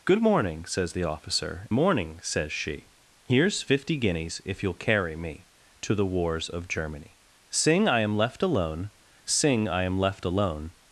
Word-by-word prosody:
"Good 190 +5 +4
morning," 130 - +2
says 90 -2 -2
the 90 - -3
officer, 85 +5 -3
"Morning," 110 - +2
says 75 0 -2
she, - - -5 0.4
"Here's 180 +12 +3
fifty 140 +4 +1
guineas 85 - -2
if 95 0 -7
you'll 95 -3 -1
carry 95 -6 +1
me 80 -3 -10 0.3
To 110 - -1
the 100 -1 +1
wars 85 -3 -2
of 85 +1 -9
Germany." 75 -3 -6 0.3
Sing 180 +8 +4
I 115 - +4
am 105 0 0
left 110 - 0
alone, 90 - -1 0.3
Sing 125 -8 +3
I 90 -3 0
am 95 +1 -1
left 95 0 -1
alone. 90 -4 -2
95 Hz, 165 wpm, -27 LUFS, 85-120 Hz, 0.4 s, Good